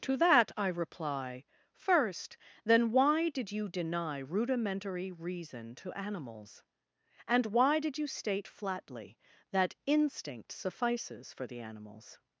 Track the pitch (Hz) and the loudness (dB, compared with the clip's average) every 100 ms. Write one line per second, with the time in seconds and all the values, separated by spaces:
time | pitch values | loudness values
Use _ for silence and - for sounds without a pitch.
0 | - 262 349 277 220 - 196 175 165 - | 0 2 6 6 6 0 -2 -2 -4 -4
1 | 156 139 127 127 - _ _ _ - 349 | -4 -2 -4 -10 -14 _ _ _ 2 2
2 | 220 - - - - - 214 226 233 240 | 2 -4 -12 -16 -20 -8 4 6 6 6
3 | 277 311 339 277 214 208 208 180 165 170 | 6 4 0 -2 -4 -4 -4 -2 -2 0
4 | 165 139 135 185 233 254 214 190 202 180 | -2 -4 -2 0 2 0 0 -2 -4 -4
5 | 190 170 170 180 165 120 113 127 190 - | -6 -6 -4 -4 -6 -8 -10 -10 -10 -6
6 | 202 196 127 113 104 - _ _ _ _ | -4 -4 -6 -10 -14 -20 _ _ _ _
7 | _ _ - 247 220 220 262 311 302 285 | _ _ 0 2 4 4 4 4 0 -4
8 | 294 - 220 196 - - 196 185 - 123 | -6 -4 -2 -2 -4 -8 -6 -6 -8 -12
9 | 104 - _ _ _ 190 185 - - 302 | -12 -16 _ _ _ 2 2 0 2 2
10 | 302 - - 120 - - 190 - 240 240 | 2 -2 -10 -10 -12 -6 -6 -2 -2 -2
11 | - 117 135 - 123 120 113 107 107 107 | -4 -12 -14 -10 -8 -8 -10 -10 -14 -16
12 | - - _ _ | -20 -20 _ _